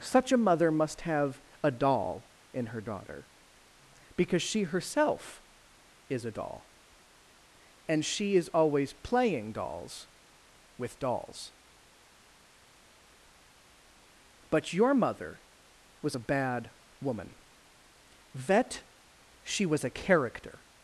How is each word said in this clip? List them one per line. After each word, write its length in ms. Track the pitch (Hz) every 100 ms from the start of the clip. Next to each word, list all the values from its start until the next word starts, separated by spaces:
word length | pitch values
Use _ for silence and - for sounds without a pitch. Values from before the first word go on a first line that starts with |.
Such 300 | - 254 254
a 60 | 254
mother 340 | 214 165 165
must 300 | 156 151 -
have 400 | 165 151 143 131 - -
a 60 | 151
doll 680 | 120 139 123 95 87 - - -
in 140 | 135 117
her 140 | 113
daughter, 460 | 107 98 - 71 - - - - - - - - -
because 260 | - 175 175
she 220 | - 214
herself 800 | 185 180 - 294 302 - - - - - - - - - -
is 160 | 127
a 60 | 113
doll, 420 | 107 50 - - - - - - - - - - - - - -
and 160 | 156
she 320 | 147 - 202
is 140 | 190 160
always 420 | 165 156 143 139
playing 600 | - - 240 247 139 107
dolls 540 | 107 87 85 - - - - - - - - -
with 220 | - 123 -
dolls. 560 | 131 113 - - - - - - - - - - - - - - - - - - - - - - - - - - - - - - - - -
But 240 | 156 -
your 220 | 170 247
mother 460 | 277 151 104 80 - - - - - - -
was 160 | 147 131
a 140 | 110
bad 400 | 139 131 123 113 - - -
woman: 340 | 135 110 85 - - - - - - - - - -
vet 500 | 135 127 202 262 - - - - - - -
she 220 | - - 185
was 180 | 151
a 60 | 127
character. 760 | - - 175 120 - - - - -